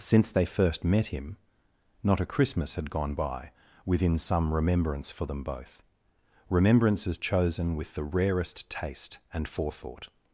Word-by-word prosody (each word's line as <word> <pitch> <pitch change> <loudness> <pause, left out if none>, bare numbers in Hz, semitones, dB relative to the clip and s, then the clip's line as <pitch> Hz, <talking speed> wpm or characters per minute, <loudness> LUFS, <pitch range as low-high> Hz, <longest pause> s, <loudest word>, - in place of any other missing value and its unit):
Since 110 -1 +5
they 90 -2 +3
first 85 -1 +1
met 100 +5 +3
him 70 +1 -9 0.6
not 100 -1 +3
a 90 - 0
Christmas 90 - +1
had 75 - -6
gone 75 -1 -3
by - - -5 0.3
within 90 -2 +2
some 80 0 +1
remembrance 80 -3 0
for - - -6
them 70 -2 -7
both; 65 -2 -10 0.7
remembrances 100 -2 +4
chosen 85 -2 +1
with 75 - -8
the 75 - -4
rarest 90 +3 -1
taste - - -4 0.2
and 80 -2 -3
forethought. - - -7
85 Hz, 145 wpm, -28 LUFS, 75-95 Hz, 0.7 s, Since